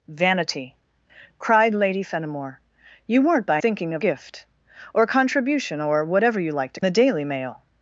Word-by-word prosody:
"Vanity!" 155 -5 -1 0.6
cried 220 -1 +4
Lady 195 -1 0
Fenimore. 150 -7 -8 0.5
"You 240 +4 +3
weren't 300 -6 +2
by 155 -2 +1
thinking 180 -4 -2
of 160 - -6
gift - - -5 0.5
or 225 - +4
contribution 265 - 0
or 150 0 +1
whatever 195 +6 +1
you 160 -3 -3
like 135 -3 -4
to - - -14
the 190 - +2
Daily 235 - +3
Mail?" 130 -4 -7
180 Hz, 155 wpm, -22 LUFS, 150-230 Hz, 0.6 s, cried